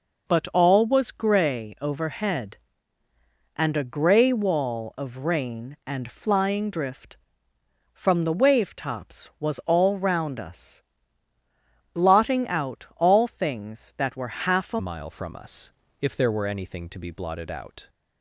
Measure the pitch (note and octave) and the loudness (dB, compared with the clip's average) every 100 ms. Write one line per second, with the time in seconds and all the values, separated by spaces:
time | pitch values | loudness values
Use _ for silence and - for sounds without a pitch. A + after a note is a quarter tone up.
0 | _ _ _ E3+ - F#3 F3 G3 A3 C4+ | _ _ _ 0 2 4 6 6 6 2
1 | B3 - A3 G#3 D#3 B2 A2 - D3 D3 | 0 -4 2 4 2 -2 -8 -6 -6 -4
2 | D#3+ - G#3 D#3 G2+ - _ _ _ _ | -6 -4 -4 -4 -6 -14 _ _ _ _
3 | _ _ _ _ _ - D#3 D3+ B2+ D3 | _ _ _ _ _ -2 0 0 -4 0
4 | D#3+ G#3 B3+ A#3+ G3+ D#3 C3 A#2 A2 - | 4 6 6 2 0 0 0 -4 -8 -8
5 | C#3 B2+ D3 E3 B2+ A2+ A#2+ D3 - C3+ | -10 -6 -2 -2 -2 -6 -10 -12 -8 -6
6 | B2 - G#3+ G3 F#3+ G3+ G#3+ F3 C3+ B2+ | -8 -8 0 2 2 -2 -4 -4 -6 -8
7 | - - _ _ _ _ _ _ _ _ | -20 -20 _ _ _ _ _ _ _ _
8 | G3 F3 D#3+ E3+ C#4 C4+ G3+ - D3 A2+ | 2 2 2 4 4 4 0 -6 -6 -6
9 | G2 - - _ D3+ D3 - E3+ F#3+ G3+ | -8 -16 -16 _ -4 -4 0 2 2 2
10 | F#3+ F3 D#3 C#3 E2+ - - - _ _ | 0 0 -2 -6 -10 -14 -20 -20 _ _
11 | _ _ _ _ _ _ _ _ _ E3+ | _ _ _ _ _ _ _ _ _ 2
12 | F#3 G3 A3 B3+ B3 E3+ C3+ A2+ - _ | 6 6 6 -2 0 -2 -4 -8 -18 _
13 | F3 G#3 A#3+ _ E3 A#2 G#2 A#2 - - | 4 4 2 _ -4 -4 -10 -12 -16 -6
14 | C3+ - B2 - F#3 F#3+ - A3+ F2+ D#2+ | -6 -4 -10 -4 0 0 0 -6 -6 -8
15 | D2 - E2+ G1+ - - - _ _ _ | -10 -8 -10 -10 -12 -12 -14 _ _ _
16 | C#3 - B2 G#2+ G2+ G2+ F#2 F2+ E2+ F#2 | -6 0 0 0 -4 -4 -8 -10 -10 -10
17 | F2 E2 E2+ E2 E2 D#2 G1+ - - _ | -10 -8 -8 -6 -8 -10 -12 -18 -20 _
18 | _ _ | _ _